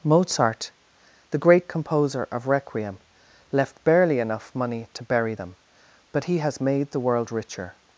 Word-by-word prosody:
Mozart, 155 -9 +3 0.6
the 150 - -1
great 175 +3 +7
composer 145 -4 -1
of 120 +1 -6
"Requiem," 110 -8 -2 0.5
left 135 -1 -1
barely 160 -5 +5
enough 110 0 -5
money 120 -3 -4
to 120 - -11
bury 115 -2 0
them, 95 -4 -11 0.6
but 145 - -1
he 175 +3 -1
has 150 -5 -3
made 140 +1 0
the 145 - -4
world 120 -3 0
richer. 105 -5 -8
130 Hz, 150 wpm, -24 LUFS, 115-150 Hz, 0.6 s, great